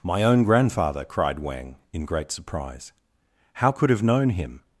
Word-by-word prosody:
"My 90 +4 -1
own 120 +1 +6
grandfather!" 105 - +2
cried 70 +1 -2
Wang, 65 -3 -10 0.2
in 80 -2 -7
great 80 -2 -5
surprise; 65 -2 -9 0.6
"how 130 +2 +3
could 140 0 +1
have 115 -4 +2
known 125 +3 +3
him?" 75 - -8
85 Hz, 165 wpm, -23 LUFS, -, 0.6 s, own